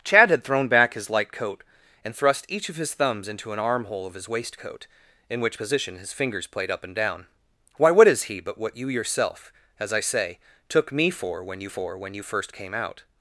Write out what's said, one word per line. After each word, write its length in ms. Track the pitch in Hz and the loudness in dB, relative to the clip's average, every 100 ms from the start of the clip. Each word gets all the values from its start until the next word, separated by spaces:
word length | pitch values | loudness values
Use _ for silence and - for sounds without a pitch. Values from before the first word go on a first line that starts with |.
Chad 260 | - 202 220 | 6 8 8
had 140 | 147 | 6
thrown 240 | 131 135 131 | 2 0 4
back 260 | 120 120 | 6 4
his 160 | 113 104 | 2 -2
light 220 | 107 104 | -2 -2
coat 320 | - 110 95 - _ _ _ | -6 -6 -8 -18 _ _ _
and 120 | 113 | -12
thrust 300 | - 139 135 - | 2 2 2 -4
each 200 | 202 196 | -8 -8
of 80 | 160 | -6
his 160 | 151 | -8
thumbs 340 | - 139 107 98 | -2 -2 -2 -8
into 240 | 104 113 | -12 -8
an 80 | 104 | -4
armhole 480 | 113 123 104 101 92 | -2 -2 -4 -8 -8
of 80 | |
his 140 | 92 92 | -12 -6
waistcoat; 580 | 113 117 - - - - _ _ _ _ | -6 -6 -12 -14 -14 -20 _ _ _ _
in 120 | 120 | -4
which 180 | 113 - | -2 -4
position 400 | 107 139 - 92 | -2 -2 -2 -10
his 160 | 95 | -14
fingers 340 | - 131 101 - | -4 -4 -4 -8
played 240 | 101 95 | -6 -4
up 140 | 92 | -4
and 100 | 92 | -6
down. 320 | 95 107 87 87 _ _ _ _ | -4 -4 -4 -14 _ _ _ _
"Why, 160 | - 156 | 4 6
what 160 | 180 214 | 10 10
is 160 | 131 | 8
he 160 | - 98 | -2 -8
but 180 | 85 101 | -8 -6
what 200 | 107 117 | -6 -6
you 100 | 131 | -6
yourself, 640 | 123 107 - 107 - - _ _ _ | -4 -2 0 -2 -2 -20 _ _ _
as 140 | 104 | -2
I 80 | 107 | -2
say, 400 | - 117 90 90 _ _ _ | 0 -2 -2 -8 _ _ _
took 240 | 160 - | 0 2
me 180 | 139 170 | 0 -2
for 320 | - 92 87 | -2 -6 -6
when 160 | 92 95 | -8 -10
you 100 | 98 | -10
for 320 | 98 90 92 | -8 -8 -8
when 160 | 98 | -10
you 100 | 101 | -12
first 300 | - 104 - | -6 -6 -6
came 220 | - 95 | -14 -8
out?" 300 | 107 104 - _ _ | -6 -6 -10 _ _